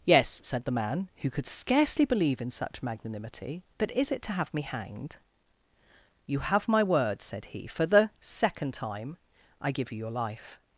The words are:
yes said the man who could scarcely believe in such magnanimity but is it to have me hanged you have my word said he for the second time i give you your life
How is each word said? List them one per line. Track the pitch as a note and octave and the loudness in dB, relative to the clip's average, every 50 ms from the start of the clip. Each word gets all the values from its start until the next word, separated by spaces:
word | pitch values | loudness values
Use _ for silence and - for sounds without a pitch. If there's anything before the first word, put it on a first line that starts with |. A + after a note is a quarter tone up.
| _ | _
yes | - E3+ C#3 A#2+ - - - - | 8 6 6 6 4 -4 -4 -4
said | - - B2 - | -2 -4 -2 -2
the | - | -2
man | B2 A#2+ G#2+ G#2+ B2+ F3 G3 - _ | -2 0 0 0 -2 -4 -4 -8 _
who | - - C3+ | -4 -4 -2
could | - - - | -2 -2 -2
scarcely | - - - - - B3+ C#4+ D4+ - - - D4 | 0 -2 0 0 2 4 4 4 4 4 2 2
believe | - B3+ G#3+ F3 D3 C3 - | 2 2 2 2 2 0 -2
in | A#2+ B2 | -2 -4
such | - - - - - - | -2 -2 -4 -6 -6 -6
magnanimity | - B2 A2+ A2 - A2+ A2 G#2 G#2+ A2 - - - - D3+ F3+ - _ _ | -6 -6 -6 -6 -8 -8 -8 -8 -8 -10 -10 -10 -8 -8 -10 -10 -12 _ _
but | _ G#3+ - | _ -4 -2
is | - - C#4 - | 0 0 0 0
it | C#4 - - | 0 -2 -4
to | - | -4
have | G3 F#3 D#3+ - - | -4 -4 -4 -2 -4
me | D3+ | -6
hanged | C#3+ - - A#2 G2 - G#2 A2 C3 - - - _ _ _ _ _ _ _ _ _ _ _ _ _ _ - - _ _ _ _ _ | -4 -4 -8 -8 -8 -8 -10 -10 -10 -10 -12 -16 _ _ _ _ _ _ _ _ _ _ _ _ _ _ -20 -20 _ _ _ _ _
you | - C#3 C#3 | -6 -6 -4
have | - - F#3 G#3 - | -2 0 0 0 2
my | - A3 A3 G#3+ | 4 4 4 4
word | F#3 F3 D3 B2 G#2+ G2+ - | 4 4 2 2 2 0 0
said | - - - G#2+ - | -2 -2 -2 -2 -10
he | - - G#2 F#2+ | -10 -12 -12 -10
for | - - - D#3+ | -10 -2 -2 0
the | E3 G#3 G#3 G#3+ G#3+ _ _ | 6 6 6 6 6 _ _
second | - - - - - G#3 - - D3+ C#3 - | 0 2 2 4 4 2 0 -2 -6 -4 -4
time | - C3 A2 G2+ G#2 A2+ C#3 E3+ _ _ _ _ _ _ _ _ _ | -4 -6 -6 -6 -6 -8 -10 -12 _ _ _ _ _ _ _ _ _
i | - C#3+ | -4 -4
give | C3 - B2 - | -2 -2 -4 -4
you | A#2 | -4
your | A2 A2 A2 | -6 -6 -6
life | A2+ B2 A#2 G#2+ A2 - - - - _ _ _ _ | -4 -4 -4 -4 -4 -10 -14 -20 -20 _ _ _ _